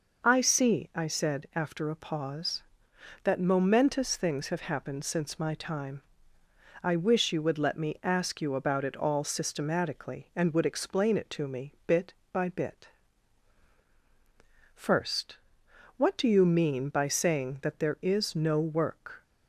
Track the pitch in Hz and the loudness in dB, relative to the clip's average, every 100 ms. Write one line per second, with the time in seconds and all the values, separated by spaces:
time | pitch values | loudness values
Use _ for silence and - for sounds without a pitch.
0 | _ _ 240 254 247 - 247 180 - - | _ _ 4 4 4 2 4 2 -2 -6
1 | 160 - 156 143 - 165 151 - 151 156 | -4 -2 -2 -2 -4 -6 -4 -4 -6 -6
2 | - 156 139 147 175 - - _ _ _ | -8 -6 -6 -8 -8 -8 -12 _ _ _
3 | - - - 185 185 185 185 220 277 - | -20 -4 -2 0 2 4 6 6 4 2
4 | 254 - 180 139 - 170 - 143 - 139 | -4 -2 -2 -2 -4 -6 -4 -4 -4 -8
5 | - 170 147 - 160 151 - 156 139 139 | -4 -4 -4 -4 -4 -4 -6 -6 -6 -12
6 | _ _ - - _ _ - - 180 170 | _ _ -20 -20 _ _ -20 -6 -2 0
7 | 185 233 - 165 156 151 147 - 156 - | 4 4 2 0 0 2 0 0 -4 -4
8 | - 180 175 - 151 135 143 139 135 - | -2 0 -2 -4 -4 0 0 0 -2 -2
9 | 151 147 147 - 156 - 147 170 170 127 | 0 0 -2 -4 -4 -4 -2 -2 -2 -6
10 | - 131 - - 175 156 160 - - 190 | -10 -12 -10 0 2 2 0 -2 -4 0
11 | 214 202 - - 143 127 143 _ - 165 | 2 0 -4 -8 -6 -6 -10 _ 0 0
12 | - _ _ 185 180 - 131 _ - _ | 0 _ _ -4 -4 -4 -6 _ -20 _
13 | _ _ _ _ _ _ _ _ _ _ | _ _ _ _ _ _ _ _ _ _
14 | _ _ _ _ _ _ _ - - 165 | _ _ _ _ _ _ _ -10 2 2
15 | - - - - _ _ _ - - - | 2 -8 -8 -20 _ _ _ -20 -20 0
16 | 302 - 247 202 180 170 160 131 139 147 | 0 2 4 6 6 6 2 0 -2 0
17 | 143 - 180 151 131 135 151 - 156 - | 0 0 0 0 -2 -4 -6 -2 -2 -2
18 | 185 202 208 165 156 151 160 156 151 - | 0 0 0 -2 0 2 0 0 -2 -4
19 | - - _ _ | -18 -18 _ _